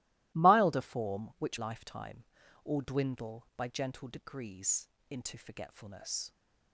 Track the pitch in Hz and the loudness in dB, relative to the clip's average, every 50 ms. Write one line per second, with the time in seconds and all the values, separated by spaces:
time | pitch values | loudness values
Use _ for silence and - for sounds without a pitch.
0 | _ _ _ _ _ _ _ 165 165 180 208 226 208 170 139 135 - - - 127 | _ _ _ _ _ _ _ 8 10 10 10 10 8 6 4 2 -4 -2 -4 -4
1 | 110 101 98 101 110 107 - _ 156 - - - 110 110 113 - - - - 117 | -2 -2 -4 -4 -6 -10 -6 _ -4 -4 -2 -4 -6 -6 -6 -10 -12 -12 -10 -10
2 | 107 107 104 - - _ _ - - - - - _ - 147 143 127 - 131 143 | -10 -10 -12 -16 -20 _ _ -20 -20 -20 -20 -16 _ -2 -2 -2 -2 0 0 0
3 | 139 135 127 - 120 110 110 117 - _ _ - 123 123 - - 135 131 131 - | 0 0 -2 -4 -8 -10 -10 -12 -14 _ _ -4 -4 -4 0 -2 -2 -2 -4 -8
4 | - 123 - - _ - - 139 123 107 95 92 95 - - - - _ _ _ | -12 -12 -12 -12 _ -10 -8 -8 -8 -8 -8 -4 -2 -2 -2 -2 -4 _ _ _
5 | _ _ 143 127 120 - - 123 - - 107 - 85 - - - - 101 101 - | _ _ -10 -8 -8 -8 -12 -12 -14 -14 -10 -10 -12 -12 -12 -16 -16 -14 -14 -14
6 | - - - - - - _ _ _ _ _ _ _ _ | -10 -8 -6 -6 -8 -10 _ _ _ _ _ _ _ _